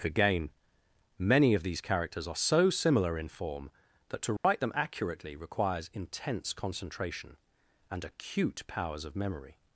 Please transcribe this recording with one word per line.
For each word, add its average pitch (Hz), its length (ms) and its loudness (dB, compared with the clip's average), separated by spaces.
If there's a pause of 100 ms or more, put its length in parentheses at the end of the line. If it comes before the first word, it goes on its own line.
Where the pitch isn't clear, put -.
Again, 87 460 4 (680)
many 120 340 8
of 92 100 4
these 85 180 -4
characters 85 460 -2
are 82 80 -6
so 175 340 4
similar 98 480 4
in 80 100 -4
form 71 420 -8 (400)
that - 140 -6
to 117 100 0
write 190 260 2
them 120 160 -2
accurately 85 600 -4
requires 85 580 -2
intense - 600 -6
concentration, - 840 -6 (520)
and 92 140 -6
acute - 640 -4
powers 80 380 -6
of 76 100 -12
memory. 87 420 -4 (180)